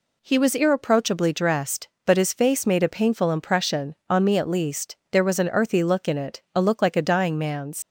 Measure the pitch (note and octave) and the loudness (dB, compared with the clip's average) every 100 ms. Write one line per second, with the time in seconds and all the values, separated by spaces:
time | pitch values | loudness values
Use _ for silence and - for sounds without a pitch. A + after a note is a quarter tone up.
0 | _ _ - C4 C4+ - D4+ C#4 - A3+ | _ _ -2 2 2 2 0 0 2 2
1 | - F3 E3+ D#3 E3+ D3+ C#3+ - - _ | 2 -2 -2 0 -2 -2 -4 -8 -10 _
2 | - F#3 F#3 - B3 C4+ - F3+ E3+ - | 2 2 2 0 0 2 0 2 0 0
3 | A3 A3+ E3+ D#3+ - F#3 - D3+ C#3 - | -2 0 -2 -2 -2 -2 -2 -4 -6 -14
4 | _ F#3 G3 G3+ D#3 F3+ D#3 C#3+ - - | _ 2 2 2 0 -2 -4 -6 -12 -16
5 | _ F#3+ F#3 F#3 F3 - A3 F#3 E3+ F#3 | _ 0 0 0 0 0 0 0 0 0
6 | - C#3+ C#3 - _ F#3 F#3 A3 F#3 E3+ | -2 -4 -6 -12 _ 0 0 2 0 0
7 | D#3+ F3+ F#3 D#3 D3+ D3 C#3+ D3+ - | 0 0 0 -2 -4 -6 -8 -12 -14